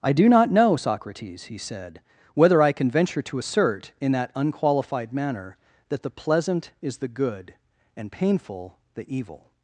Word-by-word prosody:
I 135 - +2
do 175 +9 +6
not 235 -1 +7
know, 215 -3 +5
Socrates, 105 - -7
he 110 - -13
said, 90 -4 -11 0.3
whether 165 +1 +7
I 150 -1 +6
can 140 -2 -1
venture 160 +2 0
to 130 - -7
assert 200 - -1
in 135 -1 0
that 125 -1 -2
unqualified 140 -4 -1
manner 125 -10 -6 0.3
that - - -5
the - - -5
pleasant 165 +2 -2
is 140 -7 -7
the 135 -1 -6
good 115 -7 -6 0.4
and 105 -3 -12
painful 105 - -3 0.2
the - - -11
evil. 130 -4 -10
135 Hz, 170 wpm, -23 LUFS, 110-160 Hz, 0.4 s, not